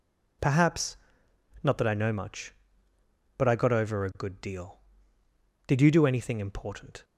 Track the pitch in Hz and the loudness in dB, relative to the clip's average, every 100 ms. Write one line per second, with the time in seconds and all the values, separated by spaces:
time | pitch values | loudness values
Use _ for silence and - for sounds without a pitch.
0 | _ _ _ _ 143 147 170 - - - | _ _ _ _ 0 2 2 0 -10 -10
1 | _ _ _ _ _ - 147 123 113 104 | _ _ _ _ _ -4 -2 0 0 0
2 | 110 107 92 - - _ _ _ _ _ | -2 -2 -8 -12 -16 _ _ _ _ _
3 | _ _ _ - 127 117 127 117 110 107 | _ _ _ 0 0 2 2 0 0 -2
4 | 98 - 101 95 101 95 87 - _ _ | -4 -6 -10 -10 -12 -12 -14 -20 _ _
5 | _ _ _ _ _ _ - 127 147 160 | _ _ _ _ _ _ -2 4 6 6
6 | 147 127 - 113 98 - 107 101 - - | 4 2 -4 -6 -6 -8 -12 -12 -16 -20
7 | _ | _